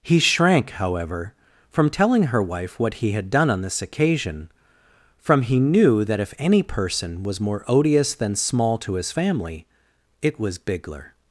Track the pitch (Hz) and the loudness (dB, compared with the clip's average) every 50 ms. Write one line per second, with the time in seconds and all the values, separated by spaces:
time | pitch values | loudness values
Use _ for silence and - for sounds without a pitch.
0 | _ - 170 165 - - - - 170 180 190 143 - - - - 101 92 90 87 | _ 4 4 4 4 2 2 4 4 4 4 4 2 -2 -6 -4 -2 -2 -2 -2
1 | 85 82 90 85 85 101 _ _ _ _ _ _ _ _ - - 156 151 - - | -4 -4 -6 -8 -8 -10 _ _ _ _ _ _ _ _ 0 0 0 0 2 2
2 | 196 226 254 233 190 127 123 113 98 87 90 90 90 87 - - 117 110 - - | 2 2 4 2 2 2 2 0 0 0 -4 -6 -8 -8 -4 -2 -2 -2 -2 -2
3 | 117 107 101 107 95 95 139 139 160 147 107 92 95 92 - - 101 - - - | -4 -2 -2 -4 -4 -2 0 2 2 2 0 -2 -4 -6 -6 -8 -8 -8 -2 0
4 | 151 160 165 151 - 87 78 78 80 82 _ _ _ _ _ _ _ _ _ _ | 0 2 2 0 -2 -6 -8 -8 -12 -16 _ _ _ _ _ _ _ _ _ _
5 | _ _ _ _ _ - 156 139 123 110 131 127 131 143 165 214 220 143 113 107 | _ _ _ _ _ 2 2 2 4 2 2 2 4 4 4 6 6 6 6 4
6 | 107 104 110 101 104 - - - 139 175 208 202 - - - - 95 90 - - | 2 0 -2 -2 -2 -6 -6 -4 0 2 2 2 2 0 -4 -4 -4 -2 -4 -6
7 | - 85 85 90 98 101 98 98 104 104 104 101 - - 123 139 151 156 147 147 | -6 -8 -8 -6 -6 -6 -4 -4 -2 -4 -4 -4 -2 2 2 2 4 4 2 2
8 | 143 - - - 117 101 101 - - - - 120 117 113 113 110 - - 95 90 | 2 0 -4 -4 -4 -2 -2 -2 -2 -2 0 0 0 0 -2 -2 -4 -4 -4 -4
9 | 87 - - 160 175 202 185 117 85 82 80 80 - _ _ _ _ _ _ _ | -4 -4 -4 -2 -2 -2 -2 -2 -4 -6 -10 -12 -16 _ _ _ _ _ _ _
10 | _ _ _ _ - 92 - - 110 98 87 - _ - 95 85 - 85 76 69 | _ _ _ _ -4 -4 -2 -2 -4 -4 -4 -6 _ -6 -6 -6 -6 -12 -14 -14
11 | 67 - _ _ _ _ | -16 -20 _ _ _ _